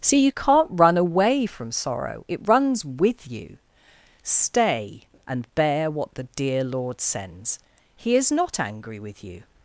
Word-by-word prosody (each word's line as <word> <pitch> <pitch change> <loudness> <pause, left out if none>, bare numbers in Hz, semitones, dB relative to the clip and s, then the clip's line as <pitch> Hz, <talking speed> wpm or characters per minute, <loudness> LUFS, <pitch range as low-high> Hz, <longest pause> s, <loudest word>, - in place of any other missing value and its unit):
See, 280 - +5
you 275 0 +5
can't 285 +4 +4
run 170 -1 +6
away 190 +9 +3
from 120 - -10
sorrow, - - -5
it 175 +4 -8
runs 250 0 +4
with 170 - -2
you. - - -13 0.7
Stay 165 - +1 0.3
and 125 -3 -6
bear 155 0 +1
what 150 -1 -7
the 130 -1 -11
dear 130 -1 -1
Lord 125 -1 -6
sends. 95 +3 -4 0.4
He 235 +1 -2
is 260 +2 +4
not 350 +4 -1
angry 110 +1 -7
with 105 -1 -15
you. 90 -3 -15
155 Hz, 155 wpm, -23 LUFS, -, 0.7 s, run